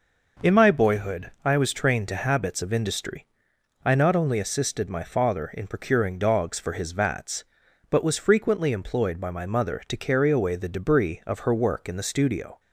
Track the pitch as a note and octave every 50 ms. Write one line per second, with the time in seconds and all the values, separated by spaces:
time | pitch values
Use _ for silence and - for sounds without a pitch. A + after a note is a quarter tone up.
0 | _ _ _ _ _ _ _ - - F3 F#3+ A3 A3+ G#3 E3 C3+ A2+ G#2+ G#2 G#2
1 | G#2 G2 F#2 E2+ - - - _ _ C3+ C#3 D3 C3+ - - - - C#3 B2 A#2
2 | G2+ - G2 - - B2+ C#3 C3 F#2+ F2+ - - - F#2 A2+ A2+ A2+ G2 - -
3 | - - - - _ _ _ _ _ _ _ _ _ _ _ _ _ B2 C3 C3+
4 | C#3+ E3+ F#3 F3 E3 C#3+ B2 G#2+ F#2+ - - C#3 C#3 - - - G#2 G2+ F#2+ E2+
5 | - - - - B2+ B2 G2 E2 D2+ - - A2+ G#2 - - - - - C3+ A#2+
6 | G#2+ F#2+ F#2 F2+ G2+ G#2+ A2+ G#2 E2+ E2 - - - F#2+ E2+ F#2+ F2+ E2 F2 F#2+
7 | G#2 F#2 B1+ - - - - - - _ _ _ _ _ _ _ _ _ - D3+
8 | D3+ D#3+ D#3 - - - G#3+ G#3+ G#3+ A#3 G#3+ F#3+ E3 D3 A#2+ G2 F2+ - - B2
9 | A2+ F#2 E2 F2 F#2+ F2+ F2 F2 F2 F#2 G#2+ A#2+ A#2 F2 - - - _ - -
10 | - - C3 C3 C#3 D3+ D3+ C3 G2 F2+ F2+ F2+ F#2 F2 F#2+ F#2+ F#2+ - D3+ D3
11 | G#2 D#2+ E2 - _ - G#2 - - B2 A#2+ A2+ A#2+ G#2 D2+ - _ - F2 F#2+
12 | G2 - - C#3 C#3+ C3+ G#2+ D#2+ - - - _ _ _